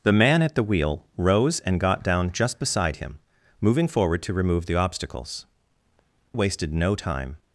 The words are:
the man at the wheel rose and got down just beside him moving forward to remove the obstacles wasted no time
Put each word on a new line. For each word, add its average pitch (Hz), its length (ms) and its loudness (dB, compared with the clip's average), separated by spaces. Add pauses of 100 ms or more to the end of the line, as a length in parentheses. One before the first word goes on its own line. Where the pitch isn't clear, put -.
the 107 80 4
man 127 300 6
at 160 140 0
the 123 80 2
wheel 78 420 0 (100)
rose 104 440 2
and 92 200 0
got 92 240 0
down 90 280 0
just 117 280 -4
beside 90 380 -2
him - 220 -12 (400)
moving 127 280 2
forward 90 360 0
to 101 100 -6
remove 87 320 0
the 85 100 -4
obstacles - 720 -6 (840)
wasted 98 420 -2
no 85 220 0
time 67 420 -6 (180)